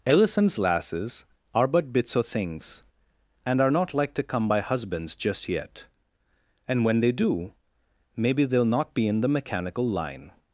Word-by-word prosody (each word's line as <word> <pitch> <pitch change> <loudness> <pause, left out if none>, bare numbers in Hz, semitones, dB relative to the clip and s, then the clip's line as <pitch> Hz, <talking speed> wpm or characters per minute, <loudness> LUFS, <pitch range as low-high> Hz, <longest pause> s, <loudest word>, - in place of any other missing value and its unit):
Ellison's 200 - +5
lasses 90 +2 -1 0.3
are 125 - +4
but 145 -3 +1
bits 120 -1 0
o' 120 - +3
things, 90 - -4 0.6
and 130 +1 +2
are 135 - +5
not 175 +4 +1
like 145 0 -1
to 140 - -1
come 115 -5 -2
by 105 -1 +2
husbands 95 -9 -4
just - - -2
yet; - - -6 0.8
and 125 -3 +1
when 115 0 +3
they 120 +1 +4
do, 95 -7 -1 0.6
maybe 130 +5 +2
they'll 125 -2 +3
not 120 +6 0
be 115 -4 +1
in 105 +1 +1
the 125 - +1
mechanical 125 -6 -2
line. 80 - -5
120 Hz, 165 wpm, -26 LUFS, 105-135 Hz, 0.8 s, Ellison's